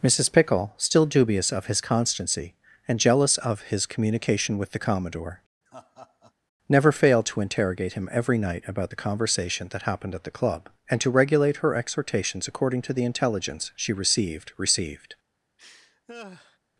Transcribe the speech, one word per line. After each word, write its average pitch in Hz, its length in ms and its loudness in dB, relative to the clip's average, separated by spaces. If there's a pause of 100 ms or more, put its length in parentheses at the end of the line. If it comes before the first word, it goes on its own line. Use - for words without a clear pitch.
Missus - 280 2
Pickle, 104 480 4
still - 280 4
dubious 113 460 2
of - 160 -6
his 104 140 0
constancy, 95 720 -2 (320)
and 117 120 0
jealous 131 380 4
of 110 240 -2
his - 240 -2
communication 110 720 0
with 98 140 -6
the - 80 -8
commodore, 87 640 -4 (1300)
never 143 220 6
failed 127 340 4
to - 160 -4
interrogate 92 520 -2
him 98 160 -6
every 120 280 0
night 90 300 -2
about 95 240 -6
the - 60 -14
conversation 101 760 -4
that - 140 -8
happened 95 300 -6
at 90 100 -10
the - 140 -14
club, 90 320 -2 (200)
and 117 120 2
to 131 80 2
regulate 143 480 4
her 151 160 0
exhortations - 760 -4
according 127 360 -2
to 139 100 -6
the 123 120 0
intelligence 107 680 -4
she - 180 -4
received 92 640 -2
received. 90 560 -4 (1700)